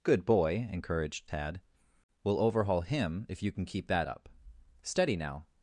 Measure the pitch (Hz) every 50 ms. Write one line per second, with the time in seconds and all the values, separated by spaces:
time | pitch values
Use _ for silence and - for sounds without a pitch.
0 | _ - 147 95 90 - 113 98 80 78 85 110 123 117 - 87 - - 85 82
1 | 78 73 - - - - - 76 73 76 80 90 _ _ _ _ _ _ _ _
2 | _ _ _ _ _ 101 101 - 107 113 104 113 104 98 92 87 82 - 143 151
3 | 107 82 80 95 117 - 92 - 101 101 - - 90 - - 95 80 - 95 87
4 | 80 71 60 - _ - - - - - - - - - _ - _ - - -
5 | 185 156 107 85 78 71 69 76 82 _ _ _